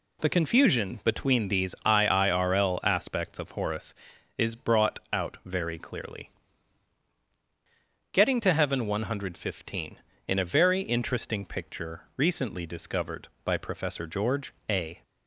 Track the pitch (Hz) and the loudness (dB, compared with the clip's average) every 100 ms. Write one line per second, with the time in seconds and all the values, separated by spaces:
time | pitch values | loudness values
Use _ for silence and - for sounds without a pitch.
0 | _ _ 147 180 156 240 269 123 98 117 | _ _ 0 2 4 4 4 4 0 0
1 | - - 135 127 101 95 92 - 110 107 | -2 0 0 2 2 0 0 -2 2 4
2 | 104 95 98 90 92 95 98 90 - 90 | 4 4 4 2 4 4 2 2 0 0
3 | - 87 85 - 80 - 87 78 - - | 0 -4 -4 -8 -8 -4 -4 -4 -8 -14
4 | - - _ - 113 113 - 113 107 - | -20 -20 _ -2 -2 -2 2 4 4 0
5 | _ 101 87 - 95 90 85 82 - 87 | _ -4 -4 -8 -6 -4 -2 -6 -8 -10
6 | - - - _ _ _ _ _ _ _ | -10 -12 -16 _ _ _ _ _ _ _
7 | _ _ _ _ _ _ _ _ _ _ | _ _ _ _ _ _ _ _ _ _
8 | _ - 226 254 202 156 143 135 107 104 | _ 2 4 4 2 4 2 2 0 0
9 | 110 104 98 87 101 - - 95 80 - | 0 -2 -4 -4 -6 -6 -8 -8 -8 -12
10 | _ _ - 95 90 143 180 185 185 120 | _ _ 0 0 2 4 4 2 0 -2
11 | 113 123 - 104 98 - - - 82 82 | 0 -4 -2 -6 -4 -8 -8 -8 -8 -8
12 | - - 160 - 120 90 85 85 - 92 | -12 0 0 2 -4 -4 -6 -6 -2 -2
13 | 85 80 - _ - 87 - 92 92 - | -2 -8 -12 _ -2 -2 -2 -6 -6 -6
14 | 82 98 110 139 139 _ - 98 80 85 | -6 -2 0 -2 -6 _ -2 -2 -2 -10
15 | _ _ | _ _